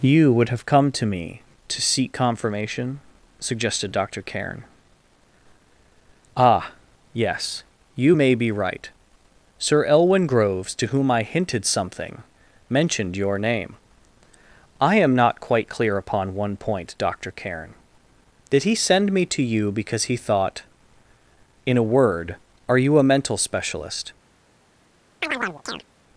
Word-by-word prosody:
"You 140 0 +6
would 120 0 +3
have 120 -3 -5
come 140 -1 +4
to 120 - -2
me 90 -6 -6 0.2
to - - -3
seek 130 -2 +2
confirmation?" 120 +2 -3 0.4
suggested 115 -3 -2
Doctor - - -4
Cairn. - - -9 1.7
"Ah! - - +4 0.4
yes, - - -3 0.3
you 140 +8 +5
may 135 -6 +5
be 115 -1 -1
right. 105 - -5 0.7
Sir 150 0 +3
Elwin 175 +3 +5
Groves, 100 -6 0
to - - -1
whom 135 -1 0
I 115 -3 +2
hinted 130 - -3
something, - - -2 0.5
mentioned 120 - 0
your 100 0 -2
name. 110 0 -2 1.1
I 210 - +4
am 135 -11 +5
not 120 -1 +3
quite 115 -4 0
clear 110 -4 -1
upon 95 0 -4
one 100 -1 -4
point, 100 -5 -6
Doctor - - -4
Cairn. - - -11 0.8
Did 140 - +4
he 220 +3 +1
send 200 -1 +3
me 185 -2 +2
to 150 - -2
you 110 -4 -1
because 110 +1 -2
he 125 - -2
thought 95 -5 -2 1.0
in 125 -1 +2
a 120 - +4
word, 110 -8 +1 0.3
are 125 +1 +4
you 145 +4 +5
a 135 -1 +5
mental 135 0 +2
specialist?" - - -4
120 Hz, 130 wpm, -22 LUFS, 105-140 Hz, 1.7 s, You